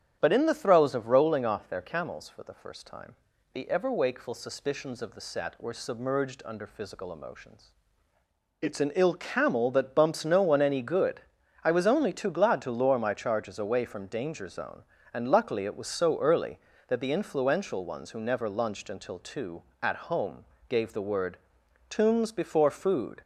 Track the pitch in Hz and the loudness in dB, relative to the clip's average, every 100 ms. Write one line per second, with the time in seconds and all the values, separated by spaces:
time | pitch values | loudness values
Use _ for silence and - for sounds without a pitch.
0 | _ _ 151 220 320 - 202 175 143 123 | _ _ 4 4 4 2 6 8 8 0
1 | 110 127 156 147 117 101 - 92 - 170 | 6 6 6 2 0 -2 -4 -8 -4 -4
2 | 160 78 - - - - - - - - | -4 -8 -12 -16 -16 -16 -16 -16 -16 -16
3 | 50 - _ _ _ 131 - 175 262 220 | -18 -20 _ _ _ -12 -2 -2 0 0
4 | 131 127 - 113 123 - 143 139 143 120 | 0 -2 -12 -10 -10 -6 -6 -4 -8 -10
5 | 104 101 - - 85 - 117 120 - 117 | -10 -12 -10 -6 -6 -8 -10 -8 -8 -6
6 | 131 139 135 123 - 110 104 - 98 - | -2 -2 -2 -8 -12 -12 -12 -10 -12 -10
7 | 92 80 65 - - - _ _ _ _ | -12 -10 -12 -14 -20 -20 _ _ _ _
8 | _ _ _ _ _ _ 156 - 147 180 | _ _ _ _ _ _ -6 -2 -2 4
9 | 185 175 - - 294 127 123 131 131 - | 2 2 -4 0 2 2 2 2 2 2
10 | 160 156 156 180 190 143 143 139 120 180 | 2 2 2 2 4 4 4 0 -2 0
11 | 117 - _ _ _ _ 156 170 185 294 | 0 -2 _ _ _ _ 2 4 4 4
12 | 247 - 208 160 214 170 131 117 131 131 | 2 -2 -4 2 2 2 -2 2 4 4
13 | 107 101 127 110 95 95 104 123 117 107 | 2 -2 0 -2 -2 -8 0 0 -2 -8
14 | 95 113 143 156 90 - 60 50 _ _ | -8 -6 -6 -8 -10 -10 -12 -14 _ _
15 | - 120 120 190 226 107 98 - 110 - | -12 -6 4 4 4 -4 -4 -6 -10 0
16 | 170 139 139 165 62 - _ _ _ 120 | 2 4 2 2 0 -10 _ _ _ -4
17 | 131 160 208 143 131 170 196 101 85 76 | 0 -2 -2 -2 0 0 -2 -6 -6 -10
18 | 78 113 110 127 110 101 113 101 - 95 | -10 -8 -4 -2 -2 -2 -4 -4 -12 -14
19 | - 92 - 156 101 85 _ _ 113 90 | -12 -14 -10 -8 -8 -10 _ _ -4 -4
20 | - 160 101 64 - _ _ 120 107 110 | -4 -4 -4 -8 -20 _ _ -2 -2 -6
21 | 101 101 92 90 _ _ _ _ _ - | -2 -2 -2 -8 _ _ _ _ _ 0
22 | 220 233 220 - 160 160 147 - 190 175 | 2 2 0 -4 0 4 4 2 0 0
23 | 87 - | -2 -10